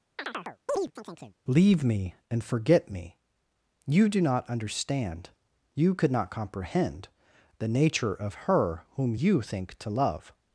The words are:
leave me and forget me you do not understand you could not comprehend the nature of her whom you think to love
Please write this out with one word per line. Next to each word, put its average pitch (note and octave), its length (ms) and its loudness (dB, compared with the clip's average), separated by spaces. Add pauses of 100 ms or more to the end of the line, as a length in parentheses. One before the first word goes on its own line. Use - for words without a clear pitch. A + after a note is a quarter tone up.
(1500)
leave F3 320 6
me G#2 320 0 (160)
and A#2 140 -2
forget C3 480 2
me F2 260 -10 (720)
you G3+ 220 4
do G3+ 120 0
not C3 280 0
understand A2 800 -4 (460)
you F3+ 200 2
could D#3+ 160 2
not A2+ 180 0
comprehend F#2+ 800 -4 (520)
the A2 100 -4
nature B2 440 2
of - 380 -6
her F#2+ 320 2 (140)
whom B2 180 0
you D3 280 2
think F#2+ 360 -8
to - 140 -10
love A2 420 -2 (200)